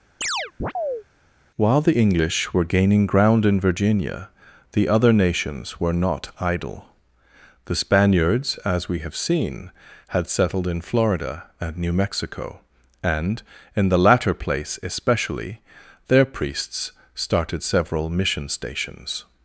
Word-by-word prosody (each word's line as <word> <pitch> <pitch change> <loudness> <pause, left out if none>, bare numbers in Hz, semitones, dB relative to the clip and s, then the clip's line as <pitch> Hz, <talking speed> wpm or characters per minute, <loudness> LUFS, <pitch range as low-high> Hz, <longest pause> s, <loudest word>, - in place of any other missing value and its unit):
While 115 +7 +4
the 165 +1 +3
English 95 - +2
were 90 +1 +1
gaining 100 +2 +5
ground 105 +3 +5
in 100 -2 +4
Virginia, 100 +2 0 0.4
the 105 -2 +1
other 115 +2 +5
nations 90 -5 0
were 85 0 0
not 90 +2 -2
idle. 90 -3 -4 0.8
The - - -4
Spaniards, 100 - +3
as 90 -3 -1
we 85 -2 -4
have 80 -1 -9
seen, - - -2 0.4
had - - -2
settled 90 -1 0
in 85 -1 -3
Florida 105 -3 -2
and 80 -2 -7
New 85 0 -3
Mexico, 100 +3 -3 0.4
and, 90 +6 -1 0.3
in 100 -3 +2
the 90 -1 +4
latter 100 +1 +6
place - - -4
especially, - - -2 0.5
their 135 +1 +7
priests 75 - -5 0.2
started - - -2
several 80 0 0
mission 85 -5 -1
stations. - - -5
95 Hz, 120 wpm, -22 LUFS, 85-105 Hz, 0.8 s, their